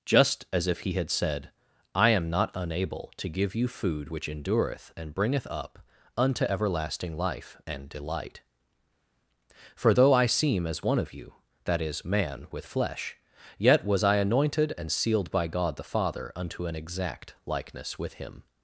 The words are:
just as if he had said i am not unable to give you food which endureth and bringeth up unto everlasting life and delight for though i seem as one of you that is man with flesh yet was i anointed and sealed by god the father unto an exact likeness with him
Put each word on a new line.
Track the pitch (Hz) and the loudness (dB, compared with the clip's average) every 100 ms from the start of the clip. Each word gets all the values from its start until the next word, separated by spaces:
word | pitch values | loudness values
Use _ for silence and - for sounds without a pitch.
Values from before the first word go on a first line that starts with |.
just | - 117 139 - - | 6 6 6 0 -2
as | 90 87 | 0 0
if | 87 | -2
he | 98 | -2
had | 87 85 | -2 -2
said | - 82 73 73 _ _ _ _ | -2 -2 -2 -8 _ _ _ _
i | - 113 | 2 4
am | 104 82 | 4 2
not | 85 101 | 0 0
unable | 92 87 82 90 - - - | -2 -2 -2 -2 -4 -10 -8
to | 87 | -6
give | 87 98 | -2 -2
you | 113 120 | 0 -4
food | - 98 76 73 | -2 -2 -2 -4
which | 80 - | -6 -6
endureth | 76 78 113 73 62 - - | -6 0 0 0 -4 -14 -12
and | 78 | -8
bringeth | 76 110 143 - | -2 0 0 -2
up | 78 67 - - _ _ - | -8 -8 -14 -20 _ _ 0
unto | 135 131 143 | 0 2 0
everlasting | 95 104 85 78 - 87 80 | 0 0 0 -2 -4 -6 -2
life | 90 62 - - - | -2 -4 -12 -16 -10
and | 71 67 | -10 -8
delight | 73 73 80 - - _ _ _ _ _ _ _ _ _ _ _ - - | -8 -4 -4 -6 -14 _ _ _ _ _ _ _ _ _ _ _ -20 -20
for | - 117 | 2 4
though | 101 135 | 8 8
i | 127 123 | 8 4
seem | - 151 98 85 | 2 2 2 0
as | 82 | -2
one | 104 135 | 0 0
of | 82 | 0
you | 71 - - _ _ | -8 -14 -18 _ _
that | - 82 | -2 0
is | 78 73 | -2 -4
man | 85 104 80 65 71 | -2 0 0 -6 -10
with | 76 - | -10 -6
flesh | 131 98 - - - _ _ - - | -4 -2 -4 -10 -14 _ _ -20 2
yet | 110 147 | 4 4
was | 101 98 | 4 4
i | 101 104 | 4 4
anointed | 98 120 147 156 151 - | 4 2 2 0 -2 -2
and | 80 | -4
sealed | - 117 107 87 | -2 2 0 2
by | 95 82 | 0 0
god | 87 87 76 | 0 -2 -4
the | |
father | - 110 92 64 62 - | -4 -2 0 -2 -8 -6
unto | 87 - 85 | -6 -4 -4
an | 80 | -4
exact | 82 87 90 - - - - | -6 -4 -4 -4 -14 -16 -4
likeness | 71 - - - - | -4 -4 -12 -10 -6
with | 85 | -8
him | - 57 - - _ | -6 -12 -12 -20 _